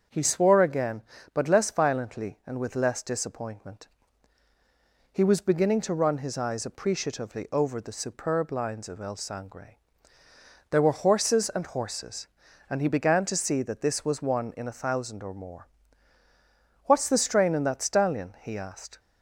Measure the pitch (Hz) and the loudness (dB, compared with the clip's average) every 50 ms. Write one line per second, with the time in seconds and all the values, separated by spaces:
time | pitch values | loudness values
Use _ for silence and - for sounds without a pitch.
0 | _ _ - 156 143 - - - 180 185 196 196 185 156 143 139 127 117 110 110 | _ _ -6 -2 0 0 2 4 6 8 8 8 6 4 2 -2 -2 -2 -4 -8
1 | _ _ - - - - _ 151 139 151 180 214 214 - - - 156 147 135 127 | _ _ -20 -20 -20 -4 _ -2 2 6 4 4 4 2 2 2 4 4 4 0
2 | 123 110 - 120 113 101 - _ _ - 127 127 127 120 - 131 127 127 120 - | -2 -6 -6 -6 -6 -6 -8 _ _ -10 -6 -6 -6 -4 0 2 2 2 0 0
3 | - - 123 - - 113 - - 117 113 107 101 _ 101 95 - - _ _ _ | -6 -6 -4 -4 -4 -8 -8 -10 -10 -10 -10 -12 _ -16 -16 -16 -20 _ _ _
4 | _ _ _ _ _ _ _ _ _ _ _ _ _ _ _ _ _ _ _ _ | _ _ _ _ _ _ _ _ _ _ _ _ _ _ _ _ _ _ _ _
5 | _ _ _ - 190 190 202 - _ - 180 160 190 202 220 220 - - 175 160 | _ _ _ 2 4 4 4 4 _ 0 2 4 4 2 2 0 0 -2 0 2
6 | 160 156 151 135 139 139 117 131 123 120 117 113 - 123 _ - - 196 190 - | 2 2 2 0 -4 -6 -4 -4 -4 -4 -4 -4 -6 -10 _ -4 -2 -2 -2 0
7 | - 147 - - 117 107 - 110 - - - 147 147 135 127 117 104 113 104 - | -4 -6 -6 -6 -10 -8 -8 -10 -8 -2 0 0 0 0 -2 -8 -8 -8 -10 -8
8 | - 123 - - - 160 160 165 160 - 139 127 120 113 110 110 107 - 90 101 | -10 -10 -10 -6 -4 -2 0 0 -2 -2 -4 -4 -4 -4 -6 -8 -10 -12 -12 -10
9 | 104 98 104 101 - - 104 98 98 95 - 92 - 101 - _ _ _ _ _ | -8 -8 -8 -8 -10 -10 -10 -10 -10 -12 -16 -18 -18 -18 -20 _ _ _ _ _
10 | _ _ _ _ _ _ - - - - - _ _ _ - 151 151 156 139 - | _ _ _ _ _ _ -20 -20 -20 -20 -20 _ _ _ 2 4 4 4 2 4
11 | - 185 208 208 - - 226 226 208 - - 185 175 - - 135 117 107 - - | 4 4 4 4 2 2 2 2 0 0 -4 -6 -6 -4 -6 -6 -6 -6 -8 -12
12 | - 60 - - - _ _ _ _ - - _ _ _ 131 139 143 151 151 143 | -12 -12 -14 -14 -16 _ _ _ _ -20 -20 _ _ _ -4 -2 0 0 0 2
13 | - 160 160 185 190 - 190 165 - - 151 135 127 117 107 _ - 151 143 - | 4 4 4 4 2 0 -4 -4 -2 0 0 0 0 -2 -4 _ -2 -2 -2 0
14 | - 151 147 - 147 135 127 120 117 117 - - 120 120 113 - - 131 131 127 | -2 -2 -4 -2 -2 -2 0 0 -2 -4 -8 -8 -10 -10 -8 -6 -2 -2 -2 -2
15 | 123 113 107 101 101 98 95 98 92 90 87 85 - _ _ _ _ _ _ _ | -4 -6 -12 -10 -10 -10 -10 -10 -12 -12 -14 -16 -18 _ _ _ _ _ _ _
16 | _ _ _ _ _ _ _ _ _ _ _ _ _ _ _ _ _ - 277 285 | _ _ _ _ _ _ _ _ _ _ _ _ _ _ _ _ _ 4 4 4
17 | - - 269 240 - - - 208 190 175 165 151 143 139 131 - - - - 202 | 4 0 0 0 0 2 2 4 4 4 2 2 0 -2 -2 -2 -8 0 2 2
18 | 202 185 151 110 90 92 101 - - 117 110 101 95 95 92 - - - - _ | 2 2 0 -4 -8 -10 -14 -14 -10 -8 -8 -8 -8 -10 -12 -16 -18 -20 -20 _
19 | _ _ _ _ | _ _ _ _